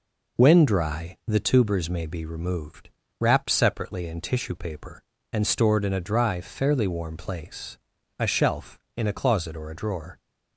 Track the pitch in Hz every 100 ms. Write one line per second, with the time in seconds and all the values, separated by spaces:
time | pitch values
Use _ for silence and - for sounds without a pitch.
0 | _ _ _ - 131 175 139 95 78 78
1 | 85 - - 104 - 127 110 98 80 90
2 | 80 82 80 82 87 87 80 - - _
3 | _ _ 117 131 - - 110 - - 92
4 | 85 82 - 127 - - 85 76 - -
5 | _ _ _ 110 104 - 110 107 101 95
6 | 90 110 117 90 - - 139 143 101 85
7 | 80 80 - 87 80 - - - _ _
8 | _ - 113 - 139 78 - - _ -
9 | 107 - 127 104 80 80 78 87 107 90
10 | 80 - _ _ _